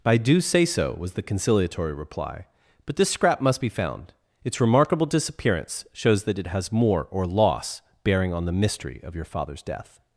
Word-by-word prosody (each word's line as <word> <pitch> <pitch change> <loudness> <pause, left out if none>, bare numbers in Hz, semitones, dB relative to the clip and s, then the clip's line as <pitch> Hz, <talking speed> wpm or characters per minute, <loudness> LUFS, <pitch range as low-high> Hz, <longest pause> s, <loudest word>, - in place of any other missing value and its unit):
"I 115 0 +6
do 140 +10 +4
say 175 0 +4
so," 170 - -1
was 90 +1 -8
the 110 - -5
conciliatory 95 -5 0
reply. 75 +1 -9 0.4
"But 150 - -7
this 195 +2 +3
scrap 180 -8 +3
must 130 -1 +2
be 120 - -2
found. 100 - -6 0.3
Its - - -4
remarkable 150 +8 +5
disappearance 145 - -1
shows 105 -3 +2
that 105 -2 -2
it 90 - -7
has 95 +2 -4
more 110 -3 +2
or 95 -1 -2
loss 105 +4 +1 0.2
bearing 95 -3 +1
on 85 0 -4
the 85 - -3
mystery 100 +3 -2
of 90 -1 -13
your 80 - -7
father's - - -8
death." - - -11
105 Hz, 190 wpm, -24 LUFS, 90-135 Hz, 0.4 s, I